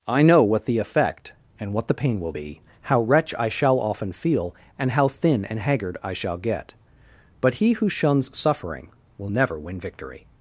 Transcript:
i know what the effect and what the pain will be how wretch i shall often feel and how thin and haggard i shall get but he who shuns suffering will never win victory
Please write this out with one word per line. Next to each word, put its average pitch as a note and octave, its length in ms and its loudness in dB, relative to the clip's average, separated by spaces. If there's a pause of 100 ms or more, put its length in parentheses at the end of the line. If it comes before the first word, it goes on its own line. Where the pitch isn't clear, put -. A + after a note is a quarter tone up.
i B2+ 140 2
know D#3+ 220 8
what G#2+ 220 0
the A#2 140 0
effect - 540 -2 (260)
and G2+ 140 -6
what G#2+ 140 -2
the - 60 0
pain A#2 260 0
will E2 140 -4
be D2+ 300 -10 (220)
how B2+ 180 2
wretch C#3 360 2
i A#2 120 -2
shall C3 300 2
often G#2 340 -4
feel G#2 420 -2 (240)
and C3 140 -2
how C#3 160 2
thin C3 360 0
and A2 160 -6
haggard G2 440 -2
i F#2+ 100 -6
shall F2+ 240 -4
get G2 360 -6 (680)
but B2+ 140 4
he A3+ 180 2
who G#3+ 160 0
shuns C#3+ 480 0
suffering F2+ 520 -2 (280)
will G2+ 120 -8
never G2+ 300 0
win F2 220 -10
victory - 460 -12 (140)